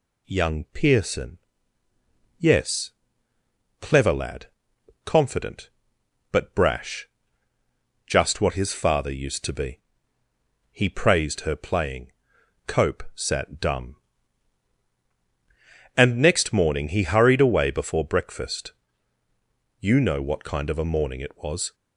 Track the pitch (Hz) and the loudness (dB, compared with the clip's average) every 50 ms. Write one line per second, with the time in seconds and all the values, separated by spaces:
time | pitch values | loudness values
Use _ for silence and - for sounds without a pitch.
0 | _ _ _ _ _ _ 95 92 85 80 80 78 76 _ _ - - 147 135 113 | _ _ _ _ _ _ 0 0 2 2 0 -4 -6 _ _ 0 4 4 4 4
1 | - - - 78 64 - 87 - _ _ _ _ _ _ _ _ _ _ _ _ | 2 -2 -8 -8 -10 -10 -14 -20 _ _ _ _ _ _ _ _ _ _ _ _
2 | _ _ _ _ _ _ _ _ 165 165 131 76 - - - - - - _ _ | _ _ _ _ _ _ _ _ 4 4 4 4 2 -2 -6 -8 -8 -12 _ _
3 | _ _ _ _ _ _ _ _ _ _ _ _ _ _ _ _ - - 151 143 | _ _ _ _ _ _ _ _ _ _ _ _ _ _ _ _ -2 2 4 4
4 | 113 87 73 67 67 60 60 - - _ _ _ _ _ _ _ _ - _ _ | 4 4 2 0 -4 -8 -10 -16 -18 _ _ _ _ _ _ _ _ -20 _ _
5 | _ - - 160 143 - - - - - - - - _ _ _ _ _ _ _ | _ 2 2 2 2 2 -4 -6 -6 -6 -10 -14 -20 _ _ _ _ _ _ _
6 | _ _ _ _ _ _ - 95 - - _ - 90 76 60 62 - - - - | _ _ _ _ _ _ 0 0 0 0 _ 2 2 4 2 0 -8 -10 -12 -12
7 | - _ _ _ _ _ _ _ _ _ _ _ _ _ _ _ _ _ _ _ | -14 _ _ _ _ _ _ _ _ _ _ _ _ _ _ _ _ _ _ _
8 | _ _ - 92 85 - - - 104 90 - 95 98 - - - - 85 76 73 | _ _ 2 2 2 2 -2 0 0 0 0 -2 -6 -6 -6 -2 0 0 0 0
9 | 69 71 69 67 67 67 - - - - 71 - 69 65 69 _ _ _ _ _ | -2 -4 -8 -6 -8 -8 -8 -8 -8 -8 -6 -6 -6 -8 -8 _ _ _ _ _
10 | _ _ _ _ _ _ _ _ _ _ _ _ _ _ _ - 104 92 _ - | _ _ _ _ _ _ _ _ _ _ _ _ _ _ _ -4 -4 -4 _ 0
11 | - 117 98 85 78 71 - - - 80 73 - - - 98 87 78 69 65 64 | 2 4 4 4 2 -2 -6 -6 -4 -6 -6 -6 -6 -4 -2 -2 -2 -4 -8 -12
12 | 64 - _ _ _ _ _ _ _ _ _ _ _ - - 135 107 76 - _ | -16 -18 _ _ _ _ _ _ _ _ _ _ _ -4 0 2 2 2 0 _
13 | - - - - - - - 67 - - 73 73 - 82 69 64 62 62 67 _ | -12 -12 -10 -8 -4 -4 -4 -4 -4 -8 -8 -4 -2 -2 -2 -4 -8 -14 -18 _
14 | _ _ _ _ _ _ _ _ _ _ _ _ _ _ _ _ _ _ _ _ | _ _ _ _ _ _ _ _ _ _ _ _ _ _ _ _ _ _ _ _
15 | _ _ _ _ _ _ _ _ _ _ _ _ _ _ - - - _ _ - | _ _ _ _ _ _ _ _ _ _ _ _ _ _ -20 -20 -20 _ _ 2
16 | 127 123 120 117 139 170 180 - - - - 101 85 78 73 71 71 76 87 107 | 2 4 4 4 4 4 4 2 -4 0 2 2 2 2 2 -2 -4 -2 -2 -2
17 | 95 76 95 110 117 127 131 127 139 127 95 80 71 69 69 - 69 - - 80 | -2 2 4 4 6 6 6 6 4 4 4 2 0 0 -2 -4 -6 -2 -2 -2
18 | 76 - - 90 - - - - - - - - - - _ _ _ _ _ _ | -2 0 -2 -2 -2 -2 -10 -12 -10 -8 -10 -12 -12 -18 _ _ _ _ _ _
19 | _ _ _ _ _ _ _ _ _ _ _ _ _ _ _ _ - 98 117 143 | _ _ _ _ _ _ _ _ _ _ _ _ _ _ _ _ 0 2 2 2
20 | 131 95 73 69 69 69 73 - - - - 73 73 73 76 80 80 82 80 78 | 2 0 -2 -2 -2 -4 -6 -6 -6 -6 -6 -4 -4 -4 -4 -4 -2 -2 0 -2
21 | 76 65 65 64 69 - - - - 76 78 - - - _ _ _ _ _ | -2 -2 -4 -10 -10 -12 -12 -10 -8 -8 -6 -6 -8 -10 _ _ _ _ _